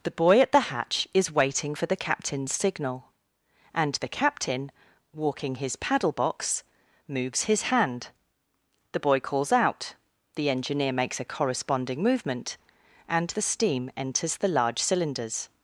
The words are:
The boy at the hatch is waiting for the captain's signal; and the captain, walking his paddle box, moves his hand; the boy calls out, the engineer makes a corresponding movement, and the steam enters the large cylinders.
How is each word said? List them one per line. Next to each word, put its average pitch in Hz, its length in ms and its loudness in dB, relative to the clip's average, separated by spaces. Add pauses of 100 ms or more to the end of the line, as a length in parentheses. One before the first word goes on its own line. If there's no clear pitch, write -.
The 165 80 -4
boy 175 300 6
at 269 100 2
the 269 200 4
hatch - 420 -4
is 190 180 2
waiting 147 440 2
for 156 140 -4
the 190 100 0
captain's - 580 -4
signal; 135 560 -2 (640)
and 147 200 0
the - 140 -4
captain, 143 640 -2 (400)
walking 147 440 -2
his 131 200 -4
paddle 233 360 0
box, - 500 -2 (460)
moves 127 380 -2
his 214 180 2 (100)
hand; 135 360 0 (840)
the - 80 -4
boy 135 200 4
calls 139 320 0
out, 226 440 2 (400)
the 147 140 0
engineer 135 420 0
makes 127 280 -2
a - 120 -6
corresponding 131 720 -2
movement, 151 540 -2 (500)
and 170 280 0
the 214 60 -2
steam 135 540 0
enters 135 440 -4
the 202 100 2
large 120 320 2
cylinders. 139 680 -2 (140)